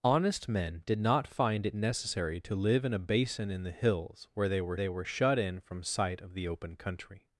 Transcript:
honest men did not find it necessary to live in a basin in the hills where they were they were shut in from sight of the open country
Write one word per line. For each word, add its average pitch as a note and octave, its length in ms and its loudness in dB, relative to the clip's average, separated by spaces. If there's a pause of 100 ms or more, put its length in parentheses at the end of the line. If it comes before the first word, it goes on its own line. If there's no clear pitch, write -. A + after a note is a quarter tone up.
honest E3 460 4
men E2+ 380 0
did A2 120 2
not A#2 280 4
find G#2+ 360 0
it G#2 120 -2
necessary F2+ 640 -2
to - 160 -4
live A2+ 300 4
in A#2+ 80 0
a G2+ 40 0
basin G#2+ 520 0
in F#2 140 -4
the F2+ 60 -4
hills F2 600 0
where G2+ 160 0
they F#2+ 140 2
were F2+ 160 -2
they G2 140 0
were F2+ 160 -4
shut C3 340 2
in F#2 220 -2
from F2+ 240 -10
sight F#2 360 -2
of F#2 140 -16
the F2+ 140 -2
open E2+ 280 -6
country - 520 -10 (120)